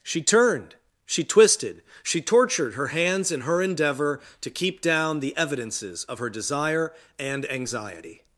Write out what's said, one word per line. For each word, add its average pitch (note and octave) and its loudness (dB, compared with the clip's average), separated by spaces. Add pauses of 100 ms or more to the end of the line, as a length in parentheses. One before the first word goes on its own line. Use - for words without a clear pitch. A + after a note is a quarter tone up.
She - -4
turned, G#3 2 (300)
she - -2
twisted, G3+ 6 (220)
she - -2
tortured G#3+ 2
her C3+ -2
hands F3+ 0
in C#3+ -4
her E3 0
endeavor D3 0 (220)
to - -8
keep - -4
down D#3+ 0
the C#3 -4
evidences A#2 -4
of B2 -10
her A#2+ -4
desire D3+ -2 (260)
and C#3 -6
anxiety. G#2+ -8 (160)